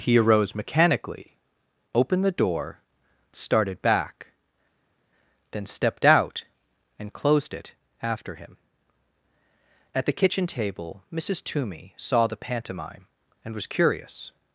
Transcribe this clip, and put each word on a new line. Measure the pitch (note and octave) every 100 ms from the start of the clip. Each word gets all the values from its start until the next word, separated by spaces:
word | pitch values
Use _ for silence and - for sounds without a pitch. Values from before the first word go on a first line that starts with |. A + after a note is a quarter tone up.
He | - A#2+
arose | A2 G#2+ G#2
mechanically, | G#2+ - D#3 E3+ B2+ - - - _ _ _ _ _ _
opened | A#2+ - F#3
the | G3
door, | F3+ G#2 E2 D2+ - _ _ _ _ _
started | - - A2+ G2+ F#2
back, | A#2 G2+ D#2 _ - _ _ _ _ _ _ _ _ _ _ _ _
then | G#2+ G2
stepped | - A#2+ - C#3+
out | D3 F2+ - - _ _ _ _ -
and | G#2+
closed | - C#3+ D3+ -
it | E2 - _ _ _
after | A#2 A2 - E2+
him. | F2 G2+ _ _ _ _ _ _ _ _ _ _ _ _ _
At | C3 C#3
the |
kitchen | - F#3+ - F3+
table | - G#2 F#2 E2 G2 _
Missus | D#3+ - F#3+
Toomey | - D3+ A#2 E2 F2+ -
saw | - B2 A2+
the | A2+
pantomime | - A#2+ - F#2 D2+ - - _ _ _
and | A#2 A2
was | -
curious. | - E3 F2+ - - - _ _